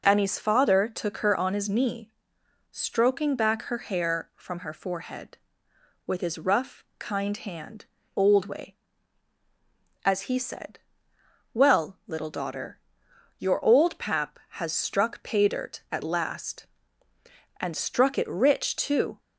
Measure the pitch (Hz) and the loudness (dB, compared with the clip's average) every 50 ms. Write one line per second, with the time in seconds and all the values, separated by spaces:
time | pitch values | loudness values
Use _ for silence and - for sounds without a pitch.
0 | - 202 202 208 202 190 - - - 220 214 240 277 254 190 190 202 233 220 - | 4 4 4 4 2 0 -2 -2 0 2 4 4 4 6 4 4 2 0 -4 -4
1 | - 208 208 - - 208 202 - 185 185 196 208 202 202 196 233 269 233 170 - | -6 -4 -4 0 0 0 2 2 0 -2 -2 -2 -2 -2 0 0 0 0 -2 -4
2 | - _ _ _ _ _ _ _ _ _ _ _ _ _ _ - - - - - | -12 _ _ _ _ _ _ _ _ _ _ _ _ _ _ -8 -8 -4 0 2
3 | 233 254 262 - 302 294 277 254 220 214 220 220 - - 247 233 - - 202 175 | 2 2 2 0 -2 -2 0 0 0 0 0 -2 -4 -6 -6 -6 -4 -4 -2 -2
4 | 170 170 165 165 - _ _ _ - - 180 175 180 160 160 - - 180 180 165 | 0 0 -2 -4 -6 _ _ _ -10 -8 -8 -8 -6 -10 -12 -8 -6 -6 -6 -6
5 | 165 - 143 - - _ - _ _ _ _ _ _ _ _ _ _ _ _ _ | -6 -10 -12 -12 -12 _ -20 _ _ _ _ _ _ _ _ _ _ _ _ _
6 | _ - 185 175 - 170 - 160 151 180 196 240 262 - - - _ _ _ _ | _ -4 -4 -2 -2 -4 -4 -2 0 2 2 2 0 -4 -14 -20 _ _ _ _
7 | - - 208 196 202 202 202 - - 202 175 165 151 - - - - _ _ _ | -8 -4 -4 -2 -2 -2 -4 -6 -8 -10 -8 -8 -10 -12 -14 -16 -18 _ _ _
8 | _ _ _ - 196 202 208 202 190 196 - - - - _ _ _ _ _ _ | _ _ _ 4 6 6 6 6 4 0 -8 -10 -10 -14 _ _ _ _ _ _
9 | _ _ _ _ _ _ _ _ _ _ _ _ _ _ _ _ _ _ _ _ | _ _ _ _ _ _ _ _ _ _ _ _ _ _ _ _ _ _ _ _
10 | _ 196 196 190 - - 254 254 - - - - - - - - _ _ _ _ | _ 0 0 0 -2 -4 -4 -4 -4 -6 -10 -12 -12 -16 -16 -20 _ _ _ _
11 | _ _ _ _ _ _ _ _ _ _ _ 226 269 285 220 170 156 190 - _ | _ _ _ _ _ _ _ _ _ _ _ 2 4 6 6 4 2 -4 -12 _
12 | _ - 165 160 160 156 156 156 139 135 131 131 135 - - _ _ _ _ _ | _ -8 -6 -6 -6 -6 -6 -6 -6 -6 -6 -8 -10 -10 -14 _ _ _ _ _
13 | _ _ _ - _ _ _ _ 185 185 185 - - 220 226 277 320 339 - _ | _ _ _ -20 _ _ _ _ 0 0 0 2 6 6 6 8 6 4 0 _
14 | - 214 175 151 147 - _ - _ _ - - 185 165 - - - - - 226 | -4 -2 -2 -2 -2 -6 _ -20 _ _ -8 -6 -6 -4 -4 -4 -6 -2 0 0
15 | 214 233 233 - _ - - 208 208 196 - - - - - - _ _ - - | 0 0 -2 -12 _ -2 2 4 4 4 2 -2 -8 -10 -12 -18 _ _ -6 -6
16 | - 160 170 175 160 - 165 165 - - - - - _ _ _ _ _ _ _ | -4 -2 -2 -2 -2 -4 -6 -8 -10 -12 -12 -14 -18 _ _ _ _ _ _ _
17 | _ _ _ _ _ - - - _ _ _ _ - 175 160 - - - - - | _ _ _ _ _ -20 -20 -20 _ _ _ _ -6 -6 -4 -6 -8 -4 2 2
18 | 254 277 277 - - - 170 180 240 294 - - - - - - - - 285 285 | 2 4 4 -2 -2 -2 0 2 4 4 4 2 -2 -6 -4 -4 -2 0 0 0
19 | 190 - - _ _ _ _ | 0 -2 -4 _ _ _ _